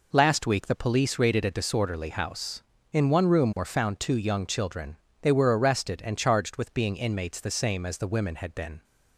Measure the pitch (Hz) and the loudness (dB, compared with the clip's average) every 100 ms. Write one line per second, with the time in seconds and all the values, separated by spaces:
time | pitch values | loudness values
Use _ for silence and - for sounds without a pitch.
0 | _ 143 151 147 120 101 - 123 127 123 | _ 4 4 2 0 0 0 -2 2 2
1 | 135 - 117 110 101 101 - 117 98 82 | 0 2 2 2 0 -4 -2 0 0 -2
2 | 80 98 82 - - - _ _ _ 151 | -6 -4 -6 -6 -10 -12 _ _ _ 0
3 | 143 160 185 170 120 101 90 143 110 101 | 4 4 4 4 4 0 -2 -2 -2 -2
4 | - 123 104 101 90 - 95 87 73 76 | -2 0 0 -2 -2 -4 -4 -6 -10 -14
5 | _ _ 151 135 131 110 135 127 - 87 | _ _ 2 4 4 4 2 2 -4 -8
6 | 117 104 131 107 95 - 123 - 110 98 | -6 -2 2 2 0 -8 -4 -2 -2 -2
7 | 120 101 87 - 101 - 120 95 90 90 | -4 -2 -4 -6 -6 -2 -2 -2 -4 -6
8 | 101 113 95 82 87 - 82 76 _ _ | -4 -2 -2 -6 -10 -8 -10 -12 _ _
9 | _ | _